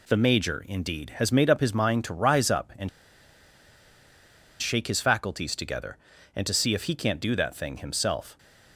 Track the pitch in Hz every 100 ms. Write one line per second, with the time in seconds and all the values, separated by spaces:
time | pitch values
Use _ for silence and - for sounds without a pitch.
0 | - 107 123 120 87 73 - 95 90 80
1 | 73 - 110 127 147 147 131 110 110 117
2 | - 85 120 147 117 82 - - 98 -
3 | - - - - - - - - - -
4 | - - - - - - - 117 - 104
5 | 127 110 98 - 78 - 85 65 - -
6 | _ - - - 101 98 120 101 - 160
7 | 123 82 - 110 73 - 76 65 71 -
8 | 110 76 - - - - -